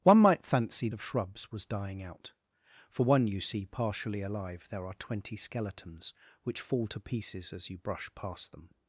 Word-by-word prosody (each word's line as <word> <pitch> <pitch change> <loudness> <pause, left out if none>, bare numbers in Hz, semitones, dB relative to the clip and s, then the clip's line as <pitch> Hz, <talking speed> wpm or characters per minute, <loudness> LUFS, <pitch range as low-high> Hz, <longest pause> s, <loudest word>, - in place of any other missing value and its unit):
One 195 +2 +13
might 200 -6 +10
fancy 120 -2 +2
of 110 - -8
shrubs 105 -3 -3
was 105 -4 -6
dying 100 -3 -5
out; 90 -3 -12 0.6
for 130 - +2
one 130 -1 +7
you 100 -2 -1
see 100 +2 -1
partially 105 -1 -2
alive 95 -3 -6
there 95 -4 -6
are 95 - -8
twenty 105 +1 -6
skeletons 100 -6 -5 0.3
which - - -3
fall 120 -4 0
to 110 - -7
pieces 100 -4 -4
as 90 -1 -6
you 95 - -9
brush - - -6
past - - -6
them. - - -19
105 Hz, 180 wpm, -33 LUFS, 95-115 Hz, 0.6 s, One